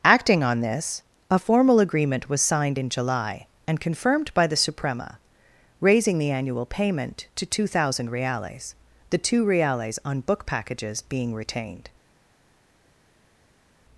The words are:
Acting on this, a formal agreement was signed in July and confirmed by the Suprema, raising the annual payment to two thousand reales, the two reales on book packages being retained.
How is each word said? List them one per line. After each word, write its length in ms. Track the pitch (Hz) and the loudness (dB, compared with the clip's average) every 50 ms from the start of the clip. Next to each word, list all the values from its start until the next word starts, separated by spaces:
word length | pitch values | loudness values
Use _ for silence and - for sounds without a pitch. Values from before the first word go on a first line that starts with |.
| - | 8
Acting 380 | - 214 254 - - 202 165 | 8 6 6 6 4 4 4
on 200 | 139 123 120 117 | 4 2 0 0
this, 420 | 117 113 113 147 - - - - _ _ _ _ _ _ | 0 -2 -4 -4 -6 -8 -10 -10 _ _ _ _ _ _
a 80 | 185 | 0
formal 420 | 185 - - 220 240 262 262 247 220 | 0 2 2 4 4 6 6 6 6
agreement 480 | 202 165 - 156 151 143 135 123 - | 4 4 2 0 2 2 0 -2 -2
was 140 | - 143 139 | -4 -2 -2
signed 380 | - - 165 151 147 143 139 | 0 0 0 0 0 0 -2
in 100 | 135 131 | -2 -4
July 600 | 123 - 131 123 127 131 123 110 107 98 - - _ _ _ _ | -4 -4 -4 -2 -2 -2 -2 -2 -4 -8 -10 -14 _ _ _ _
and 140 | - 160 147 | -4 -4 -2
confirmed 520 | - 170 160 - - 247 277 302 311 - - | -2 -4 -6 0 0 0 2 2 -2 0 2
by 120 | 180 170 | 2 2
the 100 | 160 156 | 2 2
Suprema, 640 | - - - 147 - - 143 123 120 - - - - _ _ _ _ _ _ _ _ _ _ _ _ | 0 -2 -2 -4 -4 -4 -4 -4 -4 -8 -12 -16 -20 _ _ _ _ _ _ _ _ _ _ _ _
raising 360 | - 190 208 233 214 220 180 | 4 4 4 6 4 2 0
the 120 | 160 147 143 | 0 0 0
annual 340 | 139 131 135 135 123 120 123 | 0 -2 -2 -2 -4 -4 -6
payment 640 | _ - - 208 202 185 147 123 - - - - _ _ | _ -4 -2 -2 0 0 -2 -4 -6 -10 -14 -18 _ _
to 80 | - 190 | -10 -8
two 240 | - - - 214 | -4 -2 -2 -2
thousand 420 | 190 - 180 151 135 127 - 123 113 | 0 0 0 0 0 -2 -4 -4 -6
reales, 680 | 120 120 127 131 127 113 98 - - 127 - - - _ _ _ _ _ _ _ | -4 -4 -4 -4 -4 -4 -8 -10 -12 -14 -16 -18 -18 _ _ _ _ _ _ _
the 80 | - | -2
two 260 | 165 - - 233 240 226 | -2 0 2 2 2 2
reales 560 | 202 190 170 160 143 131 120 113 110 113 - _ | 4 2 4 2 2 0 0 -2 -6 -8 -6 _
on 160 | 143 139 135 | -4 -4 -2
book 240 | 123 - 202 202 - | 0 0 -2 -2 -2
packages 560 | - 147 117 107 - 127 - 113 107 107 - | -4 -4 -4 -4 -6 -8 -6 -6 -6 -8 -8
being 320 | - - 139 131 123 120 113 | -8 -6 -6 -4 -4 -4 -6
retained. 560 | 110 107 - - 120 113 104 90 82 - - _ _ _ _ _ _ _ _ _ _ _ _ _ _ _ _ _ _ _ _ _ _ _ _ _ _ _ _ _ _ _ _ _ _ _ _ _ _ _ _ _ | -6 -8 -8 -8 -8 -8 -8 -12 -16 -18 -20 _ _ _ _ _ _ _ _ _ _ _ _ _ _ _ _ _ _ _ _ _ _ _ _ _ _ _ _ _ _ _ _ _ _ _ _ _ _ _ _ _